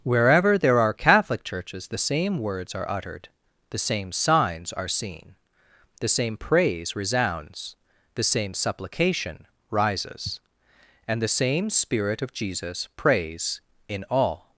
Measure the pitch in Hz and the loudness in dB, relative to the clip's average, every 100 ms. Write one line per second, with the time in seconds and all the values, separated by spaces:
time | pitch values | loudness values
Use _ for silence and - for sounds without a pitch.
0 | 127 120 120 160 202 202 139 123 110 - | 2 4 8 6 6 4 4 6 4 4
1 | 151 208 - 120 - 92 - 95 - 110 | 6 6 4 -6 -4 -10 -8 -12 -8 -6
2 | - 143 190 180 107 95 92 95 90 98 | -2 -2 -2 -2 -2 -4 -6 -6 -4 -4
3 | 92 85 - _ _ _ _ 110 - 110 | -6 -12 -16 _ _ _ _ -6 -2 -2
4 | 95 - - 160 107 82 85 - 92 - | -2 -2 4 4 4 -2 -8 -6 -4 -4
5 | 104 80 - - _ _ _ _ _ _ | -6 -12 -18 -20 _ _ _ _ _ _
6 | 117 - 117 107 - 160 165 85 85 107 | -2 0 -2 -4 2 4 4 -2 -6 -6
7 | 95 123 113 82 76 - - - _ _ | -2 0 0 -2 -8 -14 -16 -18 _ _
8 | _ - 113 - 101 92 117 - 95 - | _ -4 -2 0 -2 -4 -4 -4 -10 0
9 | 175 175 - 78 - _ _ 107 107 98 | 0 0 -6 -10 -18 _ _ 2 2 0
10 | - - - - _ _ _ _ _ _ | -6 -10 -10 -10 _ _ _ _ _ _
11 | - 113 110 - 127 147 214 - - 117 | -4 -2 0 0 0 0 0 -2 0 0
12 | 101 110 131 - 101 87 87 90 - - | 0 -2 -6 -4 -6 -4 -6 -8 -12 0
13 | 143 113 80 82 - - _ _ - 101 | 2 2 0 -6 -8 -8 _ _ -10 -8
14 | - 131 110 78 _ | -2 0 0 -2 _